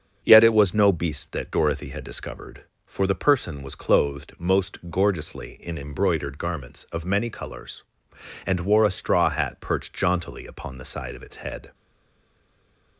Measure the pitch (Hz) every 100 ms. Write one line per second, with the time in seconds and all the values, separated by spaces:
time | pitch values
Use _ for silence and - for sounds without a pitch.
0 | _ _ - 110 113 110 98 110 101 85
1 | 85 76 - 76 - 85 78 69 71 71
2 | 64 - - 58 57 - _ _ _ -
3 | 95 95 147 143 - 71 67 - - 98
4 | 73 71 - - 85 98 92 - 87 90
5 | 101 87 - 65 60 - - 80 71 73
6 | 95 82 82 69 87 80 64 - - 85
7 | 87 101 117 - 73 62 - - _ _
8 | _ - - - - 90 87 107 107 -
9 | - 92 85 73 71 - - 76 - -
10 | 90 90 - 62 62 - 69 64 65 -
11 | 64 62 62 - - 60 62 _ _ _
12 | _ _ _ _ _ _ _ _ _